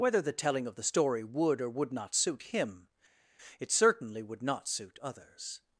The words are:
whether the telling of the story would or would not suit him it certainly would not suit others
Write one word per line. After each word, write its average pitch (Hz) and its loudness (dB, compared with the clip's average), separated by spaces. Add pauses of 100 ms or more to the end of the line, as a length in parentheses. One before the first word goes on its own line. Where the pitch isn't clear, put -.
whether 240 4
the 143 0
telling 135 0
of 113 -6
the 107 -4
story 131 2
would 135 2
or 123 -2
would 127 -2
not 110 -4
suit 151 0
him 107 -4 (720)
it - -6
certainly 120 4
would 107 -10
not 127 -2
suit - -8
others - -12 (180)